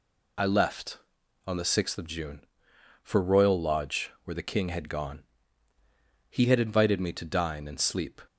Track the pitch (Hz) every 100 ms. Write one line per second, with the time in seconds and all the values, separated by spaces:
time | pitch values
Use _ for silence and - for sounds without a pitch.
0 | _ _ _ - 98 101 90 - - -
1 | _ _ _ _ - 90 87 - 98 -
2 | 85 82 76 71 _ _ _ _ _ _
3 | - 107 90 98 101 92 80 76 73 -
4 | - _ - 82 - 104 90 85 73 76
5 | 73 73 _ _ _ _ _ _ _ _
6 | _ _ _ - 123 123 110 110 107 95
7 | 90 - 80 90 85 76 73 65 - 95
8 | 78 - -